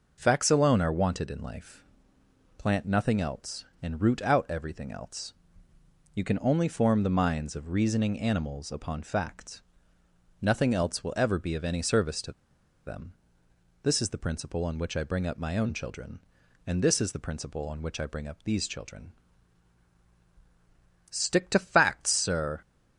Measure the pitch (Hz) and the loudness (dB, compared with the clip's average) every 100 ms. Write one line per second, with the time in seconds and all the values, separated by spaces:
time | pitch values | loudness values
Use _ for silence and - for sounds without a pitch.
0 | _ _ 123 127 - 147 147 113 82 80 | _ _ 2 4 4 6 6 6 4 2
1 | 92 - 76 71 69 - - - _ _ | 2 0 -6 -6 -10 -12 -16 -20 _ _
2 | _ _ _ _ _ - 104 101 95 101 | _ _ _ _ _ -4 0 0 2 2
3 | 110 107 80 65 - - - _ 85 78 | 2 2 0 -4 -10 -14 -16 _ -8 2
4 | 107 123 113 139 - 82 78 - 67 50 | 2 2 2 2 2 -6 -6 -10 -10 -10
5 | - - - _ _ - - - _ _ | -12 -12 -14 _ _ -20 -20 -20 _ _
6 | _ - 92 104 127 156 170 - 113 107 | _ -6 0 2 4 2 2 2 4 4
7 | 98 92 90 78 76 80 78 95 110 110 | 4 4 4 2 -4 -8 -2 2 2 2
8 | 107 104 113 101 76 71 73 73 - 78 | 0 0 0 0 -2 -6 -8 -8 -4 -6
9 | - 104 85 - - - _ _ _ _ | -2 -2 -2 -10 -18 -20 _ _ _ _
10 | _ _ _ _ 104 113 135 104 85 - | _ _ _ _ 0 2 2 4 2 -2
11 | - - 123 90 85 80 85 87 - 113 | -4 0 2 2 0 -4 -2 -2 2 2
12 | 80 - - - _ _ _ _ - - | 2 -4 -10 -14 _ _ _ _ -12 -12
13 | 90 - _ _ _ _ _ _ - - | -12 -18 _ _ _ _ _ _ 0 0
14 | 110 - 87 78 82 85 85 80 82 82 | -2 -4 -4 -4 -4 -4 -2 -2 -4 -4
15 | 76 92 87 - 80 95 110 - - - | -2 -2 -2 -4 -4 -2 -2 -4 -8 -10
16 | 64 85 _ _ _ _ - 87 143 - | -14 -16 _ _ _ _ -4 2 2 2
17 | 101 - - 78 71 78 76 76 80 - | -2 -4 -8 -8 -8 -6 -6 -6 -6 -6
18 | 76 78 73 73 - 107 - - 53 50 | -6 -6 -10 -8 -2 -2 -2 -8 -12 -16
19 | - - _ _ _ _ _ _ _ _ | -18 -20 _ _ _ _ _ _ _ _
20 | _ _ _ _ _ _ _ _ _ _ | _ _ _ _ _ _ _ _ _ _
21 | _ - - 180 180 202 - 170 - - | _ -6 0 0 2 0 4 6 6 2
22 | - - - 82 76 76 _ _ _ | -2 0 0 0 0 -4 _ _ _